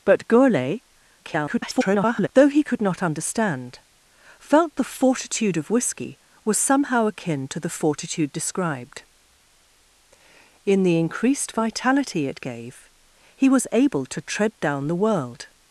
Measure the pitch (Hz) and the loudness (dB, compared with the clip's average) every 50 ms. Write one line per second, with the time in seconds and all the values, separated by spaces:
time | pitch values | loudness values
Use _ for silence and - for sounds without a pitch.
0 | _ - 196 - - - 226 240 269 269 202 135 127 131 180 247 _ _ _ _ | _ 4 2 2 4 4 4 6 6 6 4 2 0 -2 -4 -6 _ _ _ _
1 | _ _ _ _ _ - - 156 151 143 - 233 - - - 254 - 190 196 208 | _ _ _ _ _ -6 -4 -4 -2 -2 -4 -4 -4 -2 -2 0 0 2 2 2
2 | 190 226 233 - 185 - _ 262 285 285 285 302 285 - 247 - 208 190 170 - | 2 0 0 0 -2 2 _ 6 6 6 4 2 0 0 -2 -2 -2 -2 -2 -2
3 | 196 170 151 160 156 - - - 220 202 147 127 123 123 - - _ _ _ _ | -2 -4 -2 -4 -6 -6 -4 -2 -2 -2 -2 -6 -8 -12 -16 -20 _ _ _ _
4 | _ _ _ _ _ - - _ - - 285 302 349 311 _ - 247 - - - | _ _ _ _ _ -20 -20 _ 0 4 4 4 4 2 _ -4 -6 -6 -2 2
5 | 262 254 254 - - - - - 226 202 170 165 147 - 202 240 240 - - - | 2 2 2 2 -4 -8 -4 -2 -2 0 0 -2 -4 -2 -2 -2 -2 -2 -6 -8
6 | 123 123 127 _ _ _ _ _ _ 220 202 - - - 269 277 285 - 254 240 | -12 -12 -12 _ _ _ _ _ _ -2 -2 -2 2 2 2 2 2 0 0 0
7 | 220 214 - - - 170 156 139 131 135 - 170 156 170 - - - 156 147 - | 0 0 -4 -6 -6 -4 -4 -4 -4 -6 -8 -8 -8 -8 -6 0 0 0 0 -2
8 | - - - - 156 139 - 165 - - - 190 185 165 143 127 123 135 - - | -8 -10 -4 -4 -4 -4 -4 -8 -8 -6 -4 -4 -4 -4 -4 -6 -10 -16 -18 -20
9 | - _ _ _ _ _ _ _ _ _ _ _ _ _ _ _ _ _ _ _ | -20 _ _ _ _ _ _ _ _ _ _ _ _ _ _ _ _ _ _ _
10 | _ _ _ _ _ _ _ - - _ _ _ _ 202 196 196 185 180 170 165 | _ _ _ _ _ _ _ -20 -20 _ _ _ _ 2 2 4 4 4 4 2
11 | 165 160 - - - 247 285 - - - - 226 226 226 - - - 254 269 285 | 0 0 -2 0 0 0 0 0 -4 -6 -4 -4 -4 -2 -4 -2 0 2 2 2
12 | 262 - - 175 143 135 - - - 139 120 117 117 123 - - - _ _ _ | 0 -2 -4 -4 -4 -4 -6 -8 -10 -10 -10 -10 -12 -14 -16 -20 -20 _ _ _
13 | _ _ _ _ _ _ _ _ 269 269 269 254 - - - 226 277 285 - 143 | _ _ _ _ _ _ _ _ 2 4 4 4 2 0 2 2 2 2 2 -2
14 | 131 - - 170 - - - - 208 220 _ _ - 151 143 139 139 147 170 175 | -4 -4 -8 -12 -10 -8 -2 -2 -2 -2 _ _ -4 -2 -2 -2 -2 -2 -2 0
15 | 208 220 220 170 131 123 120 - - - _ _ _ _ | 0 0 0 0 -2 -6 -10 -16 -20 -20 _ _ _ _